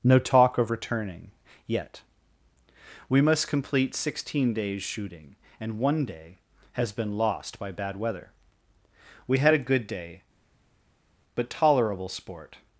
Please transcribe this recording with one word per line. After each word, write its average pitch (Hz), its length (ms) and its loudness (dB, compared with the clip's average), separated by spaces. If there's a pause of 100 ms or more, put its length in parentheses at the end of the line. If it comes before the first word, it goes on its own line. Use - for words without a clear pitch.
No 131 160 8
talk 127 380 4
of 117 140 0
returning, 98 600 -6 (360)
yet. 101 360 -6 (1040)
We 135 120 6
must 156 280 2
complete 135 460 0
sixteen 139 580 -2
days 101 300 -4
shooting, 87 540 -10 (220)
and 110 200 -6
one 143 260 0
day 85 320 -12 (360)
has 117 200 -4
been 104 240 -4
lost 104 420 -2
by 98 120 -8
bad 98 260 -8
weather. 104 340 -6 (960)
We 131 120 2
had 151 160 6
a 156 60 4
good 127 280 0
day, 87 340 -8 (1160)
but 120 140 -4
tolerable 110 580 2
sport. - 480 -14 (220)